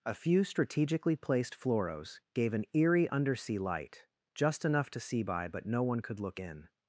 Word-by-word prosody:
A - - -4
few 180 +4 +4
strategically 160 -2 +1
placed 125 -3 -1
fluoros 90 -11 -2
gave 115 -2 +1
an 110 -1 -2
eerie 165 +2 +5
undersea 135 -6 -1
light, 90 -5 -5 0.3
just 150 +2 +1
enough 145 -5 +2
to 120 - -7
see 115 -1 -2
by 90 -3 -3
but - - -9
no 120 +3 0
one 120 -2 0
could 110 -2 -8
look 95 -2 -6
in. 80 -5 -10
120 Hz, 185 wpm, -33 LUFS, 100-150 Hz, 0.3 s, eerie